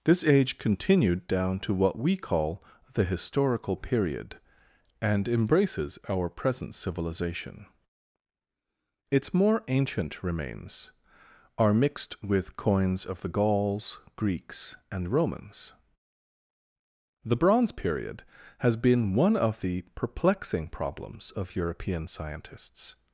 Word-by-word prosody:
This 170 Hz, +3 st, +6 dB
age 135 Hz, -3 st, +5 dB
continued 100 Hz, -, +3 dB
down 95 Hz, 0 st, 0 dB
to 105 Hz, -, -1 dB
what 95 Hz, +2 st, +3 dB
we 165 Hz, +12 st, +2 dB
call 85 Hz, -, -2 dB, 0.3 s
the 110 Hz, -, +3 dB
Historical 100 Hz, +3 st, 0 dB
Period, -, -, -3 dB, 0.6 s
and 105 Hz, -2 st, +1 dB
embraces 120 Hz, -, +2 dB
our 90 Hz, -3 st, 0 dB
present 130 Hz, +8 st, -3 dB
civilization; 85 Hz, -1 st, -4 dB, 1.4 s
its 135 Hz, 0 st, +3 dB
more 210 Hz, +5 st, +4 dB
ancient 130 Hz, -4 st, -1 dB
remains 85 Hz, -8 st, -5 dB, 0.7 s
are 105 Hz, -2 st, +6 dB
mixed 145 Hz, +5 st, +1 dB
with 100 Hz, -2 st, -1 dB
coins 95 Hz, -2 st, +2 dB
of 95 Hz, -1 st, -8 dB
the 95 Hz, -, -4 dB
Gauls, 105 Hz, +2 st, 0 dB
Greeks, 100 Hz, -6 st, -3 dB, 0.2 s
and 90 Hz, -2 st, -4 dB
Romans. -, -, -1 dB, 1.5 s
The 120 Hz, +1 st, +1 dB
Bronze 210 Hz, -, +5 dB
Period -, -, -4 dB, 0.4 s
has 120 Hz, -2 st, +4 dB
been 115 Hz, -4 st, +4 dB
one 185 Hz, -, +5 dB
of 110 Hz, -, +1 dB
the 90 Hz, -1 st, -3 dB
perplexing 120 Hz, -, 0 dB
problems -, -, -7 dB
of 95 Hz, -2 st, -7 dB
European 85 Hz, -1 st, -3 dB
scientists. 80 Hz, 0 st, -7 dB
100 Hz, 110 wpm, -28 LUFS, 90-130 Hz, 1.5 s, This